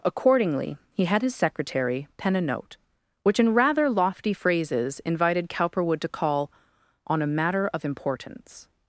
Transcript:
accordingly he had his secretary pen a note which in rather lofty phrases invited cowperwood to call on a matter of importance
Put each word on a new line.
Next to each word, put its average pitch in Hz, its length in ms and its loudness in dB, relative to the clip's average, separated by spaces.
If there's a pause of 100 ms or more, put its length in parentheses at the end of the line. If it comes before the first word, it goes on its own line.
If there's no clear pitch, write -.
accordingly 185 720 2 (160)
he 190 120 0
had 202 160 0
his 247 140 -2
secretary 135 720 -2 (100)
pen 190 180 0
a 185 60 0
note - 360 -6 (440)
which 208 160 4
in 226 160 4
rather 285 360 4
lofty 196 420 0
phrases 147 680 0
invited 170 500 0
cowperwood 170 500 0
to 165 80 -4
call 147 420 -2 (560)
on 160 140 0
a 151 60 0
matter 170 480 0
of 160 100 -6
importance - 840 -8 (200)